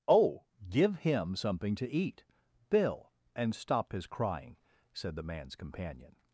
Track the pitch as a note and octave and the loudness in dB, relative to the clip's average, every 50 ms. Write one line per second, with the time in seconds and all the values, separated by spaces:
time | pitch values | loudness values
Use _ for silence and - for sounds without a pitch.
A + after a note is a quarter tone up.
0 | _ - E3 A3 G#3 F2+ C#2+ - _ _ _ _ G#2 F2+ F2+ C3+ E3+ G#3 G3 D#3+ | _ 8 8 8 8 4 0 -4 _ _ _ _ -12 -2 2 4 4 4 2 0
1 | - E3 D3 A2+ - F2 F#2 - - G#2+ F#2+ E2+ A2 G2+ G#2 - C3 A#2 D3 D#3 | 0 2 2 2 0 -2 -4 -2 -2 -2 -2 -2 -2 -2 -2 -2 -4 -2 0 -2
2 | F#3+ C#3 - - _ _ _ _ _ _ _ _ _ _ - G#3+ G3 B2+ E2 - | -2 -2 -6 -10 _ _ _ _ _ _ _ _ _ _ 2 4 4 2 -2 -4
3 | - _ _ _ _ _ _ A#2 A#2+ A2+ G#2+ - - - C#3 A#2+ G#2+ _ - F#2+ | -12 _ _ _ _ _ _ -2 0 0 -2 -4 -2 0 0 0 0 _ -6 -8
4 | F2 - - - A#2+ G2+ F2 D2 C2 B1 - _ _ _ _ _ _ _ _ - | -6 -6 -4 -2 -2 -2 -2 -4 -8 -14 -20 _ _ _ _ _ _ _ _ -8
5 | - F#2 D#2 D#2+ D#2+ E2 E2 D#2+ C#2 C2+ - - F2+ D2+ - - F2+ E2 C2+ B1+ | -8 -6 -6 -6 -6 -6 -6 -8 -10 -12 -14 -12 -12 -10 -8 -8 -8 -8 -8 -12
6 | A#1+ - - _ _ _ | -16 -20 -20 _ _ _